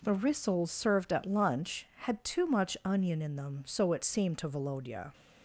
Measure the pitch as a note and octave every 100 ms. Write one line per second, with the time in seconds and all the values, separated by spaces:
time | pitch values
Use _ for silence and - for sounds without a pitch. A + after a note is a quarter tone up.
0 | - G3 B3 D4 - F3+ E3+ - A3+ G3+
1 | F3+ D#3+ F#3+ G#3 G3 B2 F3 - - -
2 | - G#3+ - - F4 A#3 F#3 - F#3+ G3
3 | F#3 D#3+ D3+ C#3+ C#3+ C#3 C#3 - F#3 D#3+
4 | - - F#3+ D#3+ D#3+ C#3+ C#3 C3+ B2+ G#2+
5 | C3+ - - -